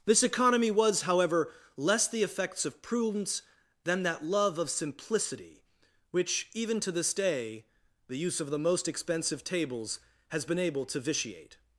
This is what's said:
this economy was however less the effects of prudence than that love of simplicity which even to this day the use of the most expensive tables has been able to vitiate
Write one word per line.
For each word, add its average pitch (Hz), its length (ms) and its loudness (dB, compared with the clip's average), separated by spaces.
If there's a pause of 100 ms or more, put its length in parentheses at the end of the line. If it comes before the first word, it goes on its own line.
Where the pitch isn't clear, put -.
this 220 180 6
economy 240 480 4
was 208 320 4
however 170 480 2 (260)
less 190 300 2
the 226 160 0
effects - 420 -4
of 143 160 -6
prudence 220 640 -2 (400)
than 180 200 0
that 165 200 -2
love 190 340 2
of 160 120 -2
simplicity 139 920 -4 (480)
which - 420 -2
even 220 280 -2
to 196 100 -2
this 170 220 0
day 123 540 -2 (420)
the 131 100 -6
use 175 220 -2
of 147 100 -4
the 147 80 0
most 170 300 2
expensive 160 560 -4
tables 127 560 -4 (300)
has 143 140 -4
been 170 140 -2
able 151 280 -2
to - 140 -4
vitiate 117 580 -6 (200)